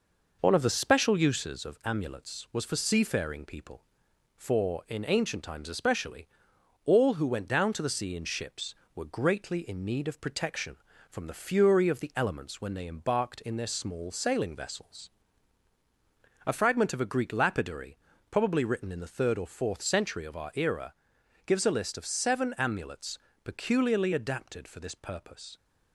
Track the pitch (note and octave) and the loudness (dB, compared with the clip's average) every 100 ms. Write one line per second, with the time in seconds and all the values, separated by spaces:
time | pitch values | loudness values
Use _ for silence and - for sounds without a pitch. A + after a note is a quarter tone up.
0 | _ _ _ _ F#2 F#3 B2+ - - C4 | _ _ _ _ 6 6 4 0 4 6
1 | - G3 D#3+ B2+ - C2+ D2+ D2 A2+ A2 | 6 4 4 2 -4 -8 -10 -6 -4 -2
2 | D#2+ C2+ - - - A#2 - D#3 - A3 | -4 -8 -12 -14 -6 -6 -4 -4 2 2
3 | A3+ A2+ D#2 D2 D2+ D2+ - - _ _ | 4 0 -2 -6 -8 -12 -12 -18 _ _
4 | _ _ _ _ - A#2 F#2+ E2+ - A2 | _ _ _ _ 0 2 2 -2 -6 -6
5 | G#2+ G#3 A3+ F2+ - D#2 D2+ E2+ A#3+ A#3+ | 0 0 0 -4 -8 -10 -8 -4 -2 -2
6 | - - - _ _ _ _ _ - G3+ | -4 -12 -20 _ _ _ _ _ 4 6
7 | C4+ F3+ C#3+ A#2 F#2 C3+ G3+ G#3 D3 - | 6 2 0 0 0 2 2 0 -2 -2
8 | G2 F2 D#2+ - C#2+ - - - _ - | -4 -4 -6 -6 -8 -8 -12 -12 _ -12
9 | D#2 A2+ D3 G3+ - F3 E3+ F#2+ F#2+ B2+ | -8 0 0 0 -2 -6 -4 -6 -2 -2
10 | D3 - D3 - D#3+ - - C2+ _ - | -4 -6 -6 -4 -4 -4 -8 -12 _ -20
11 | - - D#2+ - - F#3+ G3 F#3+ F3+ C3+ | -14 -10 -8 -10 0 6 8 8 6 2
12 | D3 C3 A#2 D2 C2+ - G#2 F#2+ F2 E2 | -2 0 0 -2 -10 -8 -6 -4 -6 -2
13 | B2 B2 B2 - A#2 A2+ A#2 - G#2 E2+ | 2 2 0 -6 -6 -4 -4 -4 -6 -6
14 | F2 - A#3+ C4 F#2 C#2+ C2 - - - | -6 -2 0 0 -2 -4 -10 -12 -16 -20
15 | - _ _ _ _ _ _ _ _ _ | -20 _ _ _ _ _ _ _ _ _
16 | _ _ _ _ - D3+ A3 B3 G#3 B2+ | _ _ _ _ -6 2 4 4 2 2
17 | A2+ C3 A2+ A2 E3 - F2+ D2+ C2 - | 0 0 0 2 2 2 -2 -6 -12 -18
18 | _ _ _ G#3 G#3+ E3 A#2 B2 G2 F2 | _ _ _ 2 4 2 2 -2 -4 -8
19 | E2+ - B2+ G#2 F2+ - A#2+ G2 - F#3+ | -8 0 2 2 -4 -4 -2 -2 0 0
20 | G#3+ - D#2 D#2+ D2+ - D#3+ E2 B1+ _ | 0 -6 -8 -8 -6 -2 -2 -2 -8 _
21 | _ _ _ _ - F#3+ A3 C3 G2+ - | _ _ _ _ -2 2 2 0 -4 -8
22 | - - - B3+ B3+ - B2+ G2+ C#2 C#2+ | -6 -2 0 0 -2 0 0 0 -6 -10
23 | - - _ _ - - - B3 B3 G#3+ | -12 -12 _ _ -12 -10 2 2 4 2
24 | F#3 D#3+ A2+ C3 - F2+ E2+ - F#2 - | 2 0 -2 -6 -8 -16 -14 -12 -12 -10
25 | - F2 - - - - _ _ _ | -8 -10 -10 -18 -16 -18 _ _ _